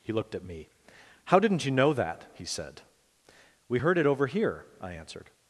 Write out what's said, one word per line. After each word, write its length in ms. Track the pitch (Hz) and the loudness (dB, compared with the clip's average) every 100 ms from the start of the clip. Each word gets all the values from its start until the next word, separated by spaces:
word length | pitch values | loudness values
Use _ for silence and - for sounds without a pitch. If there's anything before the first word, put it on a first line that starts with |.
He 120 | - | -4
looked 220 | 110 104 | -4 -4
at 80 | 92 | -10
me. 260 | 90 82 78 _ - - - - | -10 -14 -16 _ -20 -20 -20 -20
"How 140 | - 185 | 2 4
didn't 260 | 220 180 | 6 2
you 60 | 135 | 2
know 220 | 131 139 | 4 4
that?" 380 | 135 85 82 - | 4 -2 -4 -14
he 120 | - | -14
said. 360 | 87 - 73 - - _ _ _ _ - - _ _ | -10 -8 -10 -14 -20 _ _ _ _ -20 -20 _ _
"We 120 | 120 | 0
heard 220 | 147 175 | 2 2
it 80 | 143 | 2
over 220 | 139 135 | 2 0
here," 380 | 180 185 78 - - | 0 -2 -4 -14 -14
I 140 | 90 | -12
answered. 400 | 90 78 - - _ | -12 -14 -16 -18 _